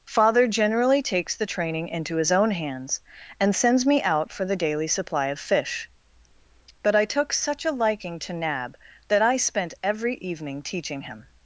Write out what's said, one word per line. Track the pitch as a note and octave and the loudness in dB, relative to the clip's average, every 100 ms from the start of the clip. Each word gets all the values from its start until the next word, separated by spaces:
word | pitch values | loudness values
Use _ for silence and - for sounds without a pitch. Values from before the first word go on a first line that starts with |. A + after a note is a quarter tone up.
| - | 0
Father | - A3 A#3 B3 | 4 6 6 4
generally | G#3+ G#3+ A3+ B3+ C#4 | 2 2 2 4 2
takes | C4+ F3+ F3 | 2 -2 -2
the | - | -6
training | G#3 - E3 D#3+ E3+ | -4 -2 -4 -4 -4
into | E3 D#3 | -6 -2
his | E3 D#3+ | 0 2
own | F3+ A3 | 4 2
hands | F3+ D3+ C3 C3 - - - - - | 0 -4 -8 -6 -8 -8 -20 -20 0
and | G3+ | 0
sends | G3 A#3+ B3+ | 4 4 4
me | B3+ C#4+ | 4 2
out | F#3 D#3 D#3+ | 2 0 -2
for | - | -4
the | F#3+ | -4
daily | F#3+ D#3+ D3+ D#3 | 0 0 -2 -2
supply | - D#3+ D#3 C#3 | -4 -2 -2 -2
of | C#3+ | -4
fish; | - F#3 - - - _ _ _ _ _ _ _ - _ | 0 0 0 -8 -10 _ _ _ _ _ _ _ -20 _
but | G#3 | 2
I | G#3 | 2
took | G#3+ C#4+ D4 | 2 0 0
such | - - C#4+ | -2 -2 -2
a | D#4+ | -4
liking | C4+ A3 G#3+ F3+ E3+ | 0 0 0 -6 -8
to | - | -8
Nab | E3+ D#3+ C#3 B2 - - - _ | -4 -4 -4 -6 -12 -20 -20 _
that | G#3 | 4
I | A3+ C4 | 4 2
spent | - G#3+ E3+ - | 0 -2 -6 -4
every | G3 G#3+ A#3 | -4 -2 -4
evening | B3+ F#3 D#3 D3+ C#3 | -4 -6 -6 -6 -8
teaching | - F#3 - C#3 | -6 -8 -6 -10
him. | - A2+ - _ | -10 -14 -18 _